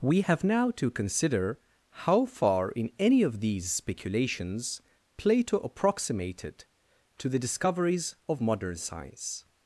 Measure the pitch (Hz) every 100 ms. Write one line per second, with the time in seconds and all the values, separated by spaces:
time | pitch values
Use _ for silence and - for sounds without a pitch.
0 | 123 180 190 165 190 226 247 - 123 -
1 | 98 - 160 113 92 127 _ _ _ -
2 | - 202 262 - 104 95 95 117 113 -
3 | 208 269 175 107 107 101 90 - - 92
4 | 92 107 127 - 87 104 123 - _ _
5 | _ - 202 240 233 202 - - 196 202
6 | - 107 90 90 78 - - _ _ _
7 | _ - 135 131 120 - 185 180 175 180
8 | 160 - - 147 113 104 92 82 - 82
9 | 73 - - - _ _